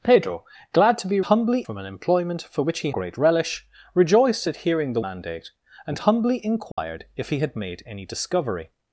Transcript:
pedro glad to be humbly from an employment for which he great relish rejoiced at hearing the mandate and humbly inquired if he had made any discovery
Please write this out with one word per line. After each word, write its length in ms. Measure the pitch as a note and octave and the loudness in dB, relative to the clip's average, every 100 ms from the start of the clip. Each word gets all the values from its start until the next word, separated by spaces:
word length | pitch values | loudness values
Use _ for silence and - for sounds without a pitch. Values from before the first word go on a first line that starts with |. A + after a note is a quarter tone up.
pedro 400 | - B3 G2+ E2+ _ - _ | 6 4 4 -8 _ -20 _
glad 240 | E3 G#3+ A3+ | 4 4 2
to 100 | F#3 | -2
be 140 | G3 | -2
humbly 440 | F#3 G#3+ A#3 B3 | 2 2 2 -2
from 160 | - G2+ | -4 -10
an 80 | |
employment 560 | G2 F#2+ - F3+ F3 F3 | -10 -6 0 0 0 -6
for 240 | - - | -6 -2
which 160 | C#3+ - | -2 -2
he 100 | D3+ | -4
great 300 | A#2 F2+ B2 | -4 -6 2
relish 480 | D3+ E3 D#3+ - _ - - | 2 4 -2 -8 _ -20 -4
rejoiced 540 | F3+ E3+ G#3 C4 G#3+ F3+ | 2 4 6 4 2 -4
at 100 | - | -2
hearing 360 | F3 E3 C#3+ | -2 0 0
the 80 | A#2 | -2
mandate 480 | G2 F#2 F2 E2 - _ _ - - | -4 -8 -10 -10 -12 _ _ -16 -10
and 120 | C#3+ | 0
humbly 440 | G#3 A3+ A#3+ B3 | 2 2 0 -2
inquired 640 | G#3 A3+ - - D#2+ E2 - - | -2 -4 -4 -8 -8 -10 -12 -10
if 140 | A#2+ | -4
he 80 | D3 | -2
had 180 | D3 - | -2 -4
made 260 | F#2+ F2 - | -8 -10 -12
any 180 | G2+ | -14
discovery 680 | F#2+ - - F3+ C3 F#2+ D#2+ _ _ | -10 -8 -2 -2 -2 -6 -8 _ _